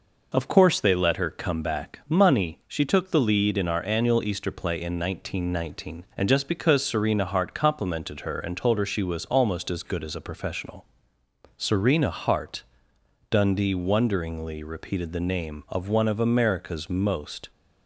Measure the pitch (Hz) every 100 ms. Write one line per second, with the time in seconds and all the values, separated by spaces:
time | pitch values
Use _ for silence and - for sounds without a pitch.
0 | _ _ _ 139 - - 185 - 104 90
1 | 87 82 85 - - 80 78 76 73 -
2 | - 170 190 123 85 - _ - 147 190
3 | 185 160 110 104 104 98 87 85 98 110
4 | 120 117 107 98 98 - 87 85 87 87
5 | 87 98 - 95 90 87 82 - - 82
6 | - - 101 135 - 165 170 139 - 110
7 | 107 104 92 98 90 - 151 151 95 82
8 | 80 76 78 76 85 90 123 104 101 -
9 | 92 82 - 131 117 87 - 87 - 87
10 | 78 80 - 80 87 - - - _ _
11 | _ _ _ _ - _ - 101 110 160
12 | 110 - - 85 78 - - _ _ _
13 | _ _ _ 107 101 98 101 92 90 104
14 | 117 98 82 80 80 78 78 80 - 90
15 | 85 85 87 92 80 76 - 95 95 107
16 | 110 107 117 120 117 90 - 80 - 90
17 | 101 85 73 - - _ _ _